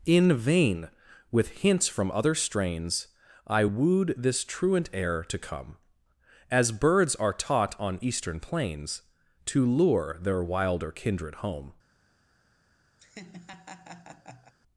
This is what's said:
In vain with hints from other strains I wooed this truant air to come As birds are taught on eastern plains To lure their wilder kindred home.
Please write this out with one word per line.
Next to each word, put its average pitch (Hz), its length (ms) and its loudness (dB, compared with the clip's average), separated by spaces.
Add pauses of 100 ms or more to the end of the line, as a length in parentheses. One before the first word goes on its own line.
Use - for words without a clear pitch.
In 175 300 6
vain 117 540 2 (400)
with - 300 0
hints 190 280 4
from 95 220 -2
other 117 240 0
strains 87 760 -4 (360)
I 107 200 2
wooed 151 540 2
this 123 280 0
truant 180 480 0
air 87 320 -2
to - 120 -8
come 71 400 -10 (720)
As 123 220 2
birds 160 460 2
are 104 160 0
taught - 480 0
on 92 200 -2
eastern 95 380 -4
plains 80 640 -6 (440)
To 135 180 2
lure 120 560 2
their 92 220 0
wilder 87 500 -2
kindred 85 440 -6
home. 73 360 -8 (3000)